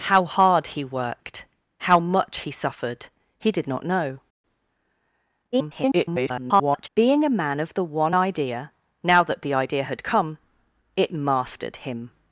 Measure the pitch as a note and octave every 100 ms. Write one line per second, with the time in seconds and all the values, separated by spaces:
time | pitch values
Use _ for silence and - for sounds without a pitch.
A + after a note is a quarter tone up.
0 | - G3 F3 - F#3+ F3 - D3+ C3+ C3
1 | A#2+ - - - - _ _ _ - F3
2 | E3+ F#3 - - D3+ - C#3 - A#2+ A#2+
3 | - _ _ _ A3 F3+ C#3 C3 D#3+ F#3
4 | C#3+ C3+ _ _ _ _ _ _ _ _
5 | _ _ _ _ _ B3 D3+ - C3+ F3
6 | - E3+ C3 B2+ B2+ G3 D3 C#3+ - -
7 | A#3+ C#4+ D4+ A3 D3+ C#3+ E3 - F3 D3+
8 | D#3 F3+ F#3+ F3 C3+ A#2+ D3 _ _ _
9 | - F3 E3 - C#3+ C3+ C3 C#3+ C3 B2+
10 | - A3+ D#3+ D#3 _ _ _ _ _ -
11 | F#3 E3 C#3+ C3 B2+ - - - - A#2
12 | A#2+ _ _